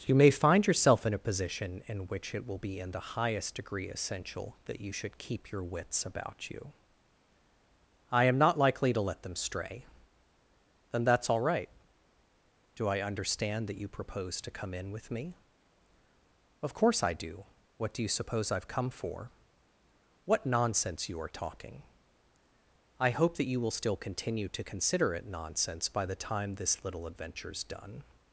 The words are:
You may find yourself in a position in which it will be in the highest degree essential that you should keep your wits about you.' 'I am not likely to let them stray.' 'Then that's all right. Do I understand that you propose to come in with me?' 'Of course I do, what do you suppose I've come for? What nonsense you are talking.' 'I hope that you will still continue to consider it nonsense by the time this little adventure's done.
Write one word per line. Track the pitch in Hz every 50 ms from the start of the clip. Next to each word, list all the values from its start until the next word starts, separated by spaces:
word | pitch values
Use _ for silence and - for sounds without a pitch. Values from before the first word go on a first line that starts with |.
| -
You | - 131
may | 135 143 143
find | 135 - - 151 175 202 202
yourself | - 170 - - 139 123 - -
in | 113 104
a | 98
position | - 117 98 95 92 85 - - 104 90 90 95 -
in | - 110 98 95
which | 90 98 95 - - -
it | 104 -
will | 123 98
be | 92 - 101 95 95
in | 92 92
the | 92 - - -
highest | - 117 117 117 110 98 - - -
degree | - 101 - 101 98 92 92
essential | - - - - 104 92 92 - - 98 98 104 - - -
that | - - 120
you | 101 98
should | 98 - - 104 -
keep | - - - 120 104 - -
your | - 98 90
wits | 87 92 85 85 - - - -
about | - - - - - - - - -
you.' | - - - 143 - _ _ _ _ _ _ _ _ _ _ _ _ _ _ _ _ _ _ _ _ _ _ _ _ _ _ _
'I | 123 120 127
am | 127 127
not | 135 151 170 170
likely | 151 139 135 127 - 139 127 117
to | 110
let | 101 98 - - -
them | 92 90
stray.' | - - - - 87 87 - 95 123 - - - - - _ _ _ _ _ _ _ _ _ _ _ _ _ _ _ _ _
'Then | - 117 117
that's | 123 123 123 - -
all | 117 113
right. | 120 151 175 110 - - - - _ _ _ _ _ _ _ _ _ _ _ _ _ _ _ _ _ _ _
Do | - 113
I | 101 98 98
understand | 98 104 101 90 95 - - - 110 104 104 110 110
that | 101 101
you | 101 104 98
propose | - - 101 - - 104 92 92 - - -
to | -
come | - - - 95 92
in | 90 92 98
with | 101 107 - -
me?' | 120 113 139 175 180 - _ _ _ _ _ _ _ _ _ _ _ _ _ _ _ _ _ _ _ _ _ _ _ _
'Of | - 147 -
course | - 214 233 220 - -
I | 87 85
do, | - - 82 80 92 98 - - _ _ _ _ _
what | 113 107 -
do | - 113
you | 101
suppose | - - 117 - - 113 107 -
I've | 104 92 -
come | - - - 123 127
for? | - - - 87 82 87 113 123 - _ _ _ _ _ _ _ _ _ _ _ _ _ _ _ _ _ _
What | 175 214 - -
nonsense | 135 123 120 120 117 107 - - 98 85 - - -
you | 92 80
are | 78 78
talking.' | - - 90 80 - - - - - - - - _ _ _ _ _ _ _ _ _ _ _ _ _ _ _ _ _ _ _ _ _ _
'I | 127 127
hope | 113 127 165 170 170
that | - 143 131
you | 127 123
will | 120 110
still | - - - 113 98
continue | - - 101 95 - - 117 113 110 101 95
to | - - 104
consider | - - 95 - - - 180 165 101 85
it | 85 -
nonsense | 104 92 82 80 80 87 - - - 82 85 - -
by | - 104 95
the | 92 95
time | - - - 110 104 101 101 98
this | 95 95 - - - -
little | 95 85 82 85
adventure's | 82 80 - 82 82 - - - 90 80 -
done. | - - - - 101 98 110 131 143 - - _ _ _